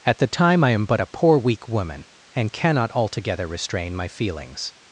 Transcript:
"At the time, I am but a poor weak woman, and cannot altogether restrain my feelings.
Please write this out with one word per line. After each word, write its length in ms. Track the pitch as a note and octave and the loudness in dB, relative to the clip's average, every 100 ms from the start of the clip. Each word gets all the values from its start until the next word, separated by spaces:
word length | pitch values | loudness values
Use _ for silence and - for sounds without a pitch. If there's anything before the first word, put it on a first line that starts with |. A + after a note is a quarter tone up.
"At 120 | - A2+ | 0 2
the 100 | C3+ | 0
time, 360 | - F3 F3+ | 2 4 6
I 80 | C#3 | 4
am 140 | A2 | 2
but 160 | G#2+ A2 | 2 -2
a 40 | |
poor 320 | F#2+ - E3 D3+ | -2 2 4 4
weak 300 | A#2+ A2 - | 2 -2 -2
woman, 380 | A2+ E2+ C#2+ D2 - - - | -4 -4 -8 -16 -20 -8 -4
and 160 | A2 | -4
cannot 400 | - E3+ C#3+ A2+ | 0 2 2 0
altogether 560 | B2+ G#2+ - G#2 F#2 E2+ | -2 -2 -4 -4 -4 -6
restrain 480 | E2+ - G2 F2 F2+ | -6 -6 -4 -4 -6
my 120 | F2+ | -6
feelings. 640 | - G#2+ D#2 C2 C2+ - - - | -4 -4 -4 -12 -12 -12 -14 -20